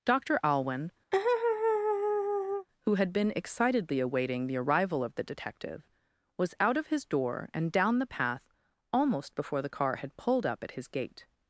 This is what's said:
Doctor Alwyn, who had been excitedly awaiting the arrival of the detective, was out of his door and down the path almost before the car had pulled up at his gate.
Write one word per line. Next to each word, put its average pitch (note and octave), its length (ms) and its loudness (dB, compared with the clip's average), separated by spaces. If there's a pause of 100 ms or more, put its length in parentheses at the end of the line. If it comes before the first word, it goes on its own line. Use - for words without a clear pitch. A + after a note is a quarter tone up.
Doctor B3 400 2
Alwyn, C#3 480 2 (1900)
who G#3+ 120 2
had F#3 180 0
been G#3 240 0
excitedly G#3+ 640 0
awaiting B2+ 480 0
the C3 120 -2
arrival D3 460 0
of A2+ 120 -6
the - 80 -4
detective, - 580 -10 (560)
was F#3 220 0
out A#3+ 180 2
of D#4 100 -4
his D4+ 160 -2
door B2+ 500 -2
and D#3+ 180 -2
down G#3 260 2
the C4 80 0
path B2 420 -2 (440)
almost A#3+ 420 2
before C#3 280 -2
the C#3+ 80 -6
car C3+ 260 0
had - 200 -10
pulled B3 300 2
up A#2 160 -2
at - 100 -8
his - 160 -8
gate. - 380 -6 (240)